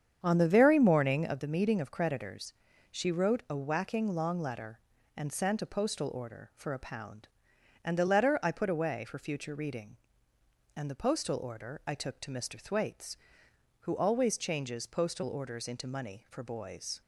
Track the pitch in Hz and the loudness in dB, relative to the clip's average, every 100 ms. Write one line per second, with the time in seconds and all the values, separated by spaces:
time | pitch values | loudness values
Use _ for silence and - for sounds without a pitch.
0 | _ _ 180 170 170 202 277 311 226 156 | _ _ 4 6 8 10 10 10 8 8
1 | 135 143 165 139 147 160 208 208 135 - | 6 2 0 -4 -2 0 2 2 -2 -2
2 | 165 131 104 101 - _ _ _ _ - | -2 -2 -6 -12 -16 _ _ _ _ -4
3 | 180 170 190 247 - 143 139 156 190 226 | -2 2 2 2 -2 -6 0 -2 0 -2
4 | 220 170 165 175 147 120 110 113 _ _ | 0 0 0 0 -4 -6 -10 -14 _ _
5 | _ - 151 - 190 214 - - 214 - | _ -6 -6 -2 0 0 -2 -2 -2 -2
6 | 143 - 120 104 107 _ 160 131 - 117 | -4 -4 -10 -12 -18 _ -8 -8 -8 -10
7 | 104 107 - _ _ _ _ _ 170 170 | -10 -14 -20 _ _ _ _ _ -4 0
8 | 180 196 254 294 170 - 208 156 160 117 | 4 6 4 2 0 0 -2 0 0 -2
9 | 113 139 - 143 - 147 151 123 107 120 | -8 -10 -6 -8 -6 -6 -6 -8 -12 -20
10 | _ _ _ _ _ _ _ - 147 135 | _ _ _ _ _ _ _ -8 -8 -2
11 | 240 311 - 139 123 113 113 151 - 147 | 0 0 -2 -4 -4 -10 -10 -8 -6 -6
12 | 143 - - 127 - 117 - 208 156 - | -6 -8 -8 -8 -8 -12 -4 -2 -2 -6
13 | - - _ - _ _ _ _ - 165 | -14 -14 _ -20 _ _ _ _ -4 0
14 | 180 233 247 - - 151 131 120 - - | 2 4 2 0 -2 -2 -2 -6 -6 -2
15 | 170 - 127 143 131 117 - 123 127 135 | -2 -2 -4 -4 -6 -8 -8 -8 -8 -8
16 | 120 95 _ - 120 117 95 87 - - | -8 -12 _ -12 -8 -8 -8 -10 -10 -10